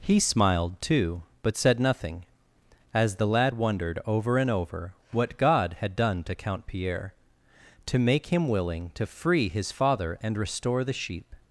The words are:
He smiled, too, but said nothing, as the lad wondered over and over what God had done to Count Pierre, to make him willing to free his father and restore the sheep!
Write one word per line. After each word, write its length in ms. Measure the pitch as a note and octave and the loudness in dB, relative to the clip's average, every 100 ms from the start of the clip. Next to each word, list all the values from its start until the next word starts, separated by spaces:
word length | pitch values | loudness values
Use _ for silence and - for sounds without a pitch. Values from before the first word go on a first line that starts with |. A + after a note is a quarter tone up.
He 180 | - G3+ | 4 4
smiled, 640 | - A2+ G2+ F2 E2+ F#2 | 4 4 4 4 0 -6
too, 420 | - D#3 E2+ F2 - _ | 0 2 2 -4 -12 _
but 140 | A2+ - | -4 2
said 220 | C3 A#2+ | 2 4
nothing, 460 | C3 B2 E2+ E2 - _ _ _ _ - _ | 2 0 -6 -10 -14 _ _ _ _ -20 _
as 220 | A2 A2 | 2 2
the 120 | G2 G#2+ | 2 2
lad 280 | A2+ B2+ | 4 2
wondered 460 | A#2+ A2+ G2 E2+ D#2+ - | 2 0 0 -2 -4 -2
over 300 | A2 A2+ B2+ | 0 2 0
and 120 | C3 | 2
over 440 | G2+ E2+ F2 F2 - _ | 0 -2 -6 -10 -14 _
what 260 | A#2 A#2+ - | -2 -2 2
God 400 | C3+ D#3 F2 F2 | 2 4 0 -4
had 140 | G#2 | -6
done 280 | F#2 A#2 F2+ | 0 0 0
to 100 | E2+ | -4
Count 320 | F2+ G#2 F#2+ | -6 -6 -6
Pierre, 500 | - F#2+ F2+ F2 F#2+ _ _ _ _ - - - - | -6 -6 -4 -4 -8 _ _ _ _ -20 -20 -16 -2
to 120 | B2+ | 2
make 280 | A#2+ D3 - | 4 2 2
him 220 | F3 D#3 | 0 2
willing 420 | G2+ F2 E2 F2 | 0 0 -4 -8
to 120 | - A2 | -6 -8
free 420 | - E3 F3 G2+ | -2 0 2 2
his 240 | G#2 F#2+ | -2 -6
father 460 | - C3+ B2 E2 F2 | 0 0 0 -2 -4
and 140 | A2 G#2+ | -4 -2
restore 480 | G#2 - B2 B2+ | -4 -4 -2 -2
the 80 | B2+ | -2
sheep! 440 | B2+ - F2+ - - _ | -6 -6 -10 -12 -20 _